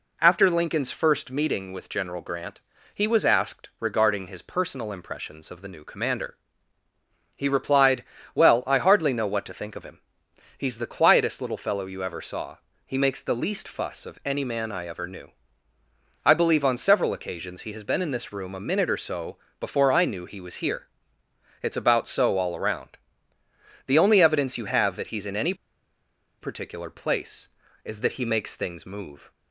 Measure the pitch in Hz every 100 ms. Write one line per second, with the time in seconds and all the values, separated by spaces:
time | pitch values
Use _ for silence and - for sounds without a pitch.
0 | _ _ 165 185 190 170 170 160 127 -
1 | 160 143 - 135 151 107 95 95 - 101
2 | 90 87 85 87 87 - _ _ _ -
3 | 214 226 135 101 107 - - _ 110 107
4 | 110 101 90 92 - - 180 135 110 95
5 | - 73 - 80 78 87 98 82 76 98
6 | 120 120 82 _ _ _ _ _ _ _
7 | _ _ _ _ 139 135 - 143 135 127
8 | - - - 135 160 123 127 135 147 202
9 | 156 120 107 101 - - 107 98 78 -
10 | _ _ _ _ - _ 135 110 120 -
11 | 165 180 117 - 120 113 - 101 95 95
12 | 92 82 - 95 71 76 _ _ _ 135
13 | 139 131 - 120 175 214 - - 82 -
14 | 92 - 139 143 127 117 110 98 87 85
15 | 87 92 71 _ _ _ _ _ _ _
16 | _ _ - 156 170 160 139 123 - 202
17 | 147 98 - 87 90 90 113 107 107 151
18 | 175 123 - 101 95 95 110 202 156 104
19 | - 90 85 - _ _ 110 143 139 147
20 | 170 95 87 101 90 - 156 82 _ _
21 | _ _ _ _ _ _ 117 123 113 117
22 | - - 123 95 90 85 101 82 65 -
23 | _ _ _ _ _ _ _ - - 143
24 | 196 208 160 147 135 - 104 123 104 95
25 | 98 110 98 101 143 190 _ _ _ _
26 | _ _ _ _ 135 113 92 87 85 -
27 | 156 117 - - - _ _ _ - 107
28 | 120 - 117 113 - - 92 85 90 101
29 | 85 71 - _ _